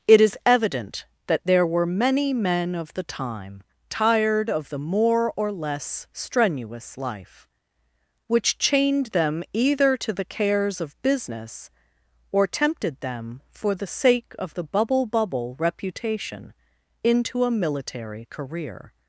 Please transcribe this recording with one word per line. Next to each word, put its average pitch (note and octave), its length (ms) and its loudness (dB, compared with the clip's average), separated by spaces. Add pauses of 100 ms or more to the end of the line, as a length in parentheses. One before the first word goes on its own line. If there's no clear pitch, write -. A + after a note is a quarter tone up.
It A3 120 10
is G#3+ 260 4
evident G3 600 2 (220)
that D#3+ 160 2
there F3+ 220 4
were E3+ 200 0
many C4 460 0
men F3+ 420 0
of E3+ 200 -8
the F#3 80 -6
time G2+ 600 -8 (280)
tired G#3+ 580 2
of D#3 220 -4
the C#3+ 80 -6
more A3+ 580 2
or G#3 160 -2
less D3+ 600 -6
strenuous B2+ 840 -2
life, A2+ 520 -8 (800)
which - 320 0
chained C#4 500 2
them D#3+ 440 0
either C4+ 460 2
to - 140 -6
the F#3 120 -4
cares G3+ 560 0
of D3+ 220 -6
business A#2 680 -2 (640)
or G3 140 4
tempted B3+ 540 -2
them A#2+ 500 -6
for G3+ 240 -2
the F#3 140 -6
sake - 500 2
of - 160 -6
the E3+ 100 -4
bubble A3+ 400 2
bubble C#3+ 540 -2
reputation F3 960 -4 (500)
into A#3+ 400 2
a B3 60 0
military C3+ 800 -4
career. C3+ 640 -8 (160)